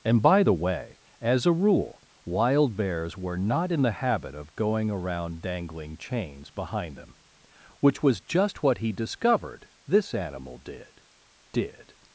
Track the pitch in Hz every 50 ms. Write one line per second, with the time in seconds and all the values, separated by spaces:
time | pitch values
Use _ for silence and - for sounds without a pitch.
0 | _ 113 117 113 110 151 180 202 190 117 95 78 85 92 90 73 62 - - _
1 | _ _ _ _ 117 117 127 127 - 175 170 165 190 214 196 113 - - - _
2 | _ _ _ _ _ 90 87 98 113 127 139 147 151 127 104 95 101 95 87 82
3 | 82 85 - 95 92 90 90 90 95 104 123 156 180 175 175 147 131 117 98 -
4 | 135 127 117 90 67 67 67 73 73 - _ - 107 107 110 110 110 107 104 95
5 | 90 90 87 87 85 85 85 82 - 90 90 87 87 80 80 80 78 78 80 -
6 | - - 127 120 95 76 69 69 71 - _ 101 92 85 113 107 90 80 69 64
7 | - - - _ _ _ _ _ _ _ _ - - - - _ - 139 131 -
8 | - 139 117 - _ - - 175 202 202 - - - 139 123 104 110 113 101 113
9 | 113 104 - _ - 233 240 - 92 69 62 - - _ _ _ _ - 165 214
10 | 202 - - 104 90 76 69 67 65 - - 62 - 73 69 62 - - _ -
11 | _ _ _ _ _ _ _ _ _ _ - 123 98 - - - - - - _
12 | _ _